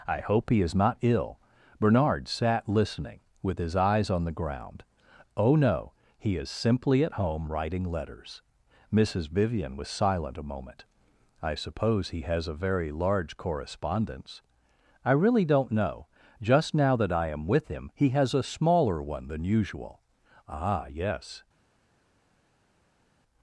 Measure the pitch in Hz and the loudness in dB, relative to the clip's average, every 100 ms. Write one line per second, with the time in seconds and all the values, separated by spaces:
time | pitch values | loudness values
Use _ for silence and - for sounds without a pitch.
0 | - 76 - 110 - 113 85 92 107 - | -4 -6 0 0 2 2 2 4 2 2
1 | 120 113 58 - _ _ _ _ - 120 | 2 2 0 -10 _ _ _ _ 4 6
2 | 143 80 64 - 117 117 - 104 104 - | 4 0 -4 -2 0 0 0 2 2 -2
3 | 127 104 _ _ 95 87 85 92 95 107 | -10 -12 _ _ -4 -2 -2 2 4 2
4 | 104 90 85 78 78 67 50 - - _ | 2 0 -2 -4 -6 -6 -12 -16 -20 _
5 | _ - - - 110 156 131 76 50 _ | _ -20 -12 2 4 6 4 2 -4 _
6 | _ _ 110 85 67 - 117 123 - 131 | _ _ -2 -2 -4 -2 2 2 2 2
7 | 160 - 90 78 78 78 80 90 90 82 | 2 0 -2 -2 -4 -4 -2 -2 -2 -4
8 | 67 - - - _ _ _ _ _ 104 | -8 -14 -18 -20 _ _ _ _ _ 2
9 | 110 101 73 82 113 117 69 67 73 - | 2 0 -2 0 0 0 -4 -8 -10 0
10 | 101 92 73 65 73 69 64 - - _ | 0 0 -4 -8 -10 -10 -12 -18 -20 _
11 | _ _ _ _ 78 76 - - 110 107 | _ _ _ _ -6 -6 -8 -2 0 0
12 | 90 85 82 85 80 78 95 92 80 76 | -2 -8 -2 -2 -2 -4 -2 -2 -2 -2
13 | 87 101 78 - 92 73 64 - 76 101 | 0 0 -4 -8 -6 -6 -8 -8 -4 -2
14 | 110 67 - - _ _ _ _ _ _ | -4 -6 -16 -20 _ _ _ _ _ _
15 | 127 143 208 240 160 143 127 110 92 60 | 0 4 4 4 4 2 2 0 0 -4
16 | - _ _ _ 107 135 - 156 139 123 | -16 _ _ _ 4 4 4 2 4 4
17 | 98 85 82 76 78 143 - 67 73 _ | 2 0 -2 -4 0 0 0 -12 -12 _
18 | 143 135 131 139 - - 160 175 123 80 | 2 2 2 0 -2 -2 2 4 2 -2
19 | 73 71 65 78 87 110 101 71 58 - | -4 -8 -8 -6 2 2 2 -6 -14 -16
20 | _ _ _ - - 73 87 92 69 73 | _ _ _ -20 -14 -6 -2 -4 -4 -6
21 | 95 85 - - _ _ _ _ _ _ | -6 -6 -10 -20 _ _ _ _ _ _
22 | _ _ _ _ _ _ _ _ _ _ | _ _ _ _ _ _ _ _ _ _
23 | _ _ _ _ | _ _ _ _